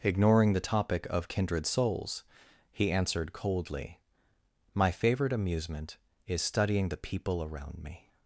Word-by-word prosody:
Ignoring 105 +2 +6
the 95 - +2
topic 90 -2 -1
of 85 +1 -2
"kindred 85 -6 -1
souls," 120 -8 0 0.5
he 100 - +1
answered 85 -3 0
coldly, 95 -4 -4 0.7
"My 95 -2 +3
favorite 125 +6 +2
amusement 80 -7 -4 0.3
is 85 -2 -1
studying 105 -4 +2
the - - -7
people 95 -3 -3
around 75 -3 -10
me. - - -15
95 Hz, 130 wpm, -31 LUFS, 85-105 Hz, 0.7 s, Ignoring